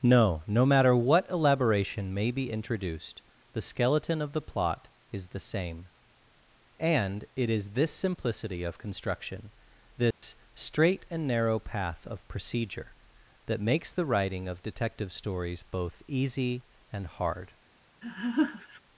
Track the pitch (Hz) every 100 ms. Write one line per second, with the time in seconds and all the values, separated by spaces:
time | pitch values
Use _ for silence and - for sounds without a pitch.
0 | 120 123 107 80 90 107 135 135 127 123
1 | 120 170 - 175 151 135 120 101 98 -
2 | 95 95 110 123 131 110 - 110 92 80
3 | - - _ _ _ 117 - - 123 151
4 | - 160 147 147 - 107 87 - - _
5 | _ 101 90 98 - 104 87 82 90 _
6 | _ _ _ _ _ _ _ - 165 147
7 | 98 101 - - 117 110 101 107 156 -
8 | 185 180 123 - 101 87 87 - 104 98
9 | 107 90 - 95 104 - - - - -
10 | 120 - - - - - - - 165 190
11 | - 165 147 117 113 110 - 107 90 82
12 | - 107 _ 101 - 120 107 - - -
13 | - - - _ - 107 104 156 - -
14 | 156 107 98 92 92 90 113 - 117 -
15 | 98 - 107 92 87 87 - 92 87 -
16 | - 135 135 135 123 123 - _ _ 101
17 | 92 - 87 87 90 - _ _ _ _
18 | 233 208 240 240 294 - - - _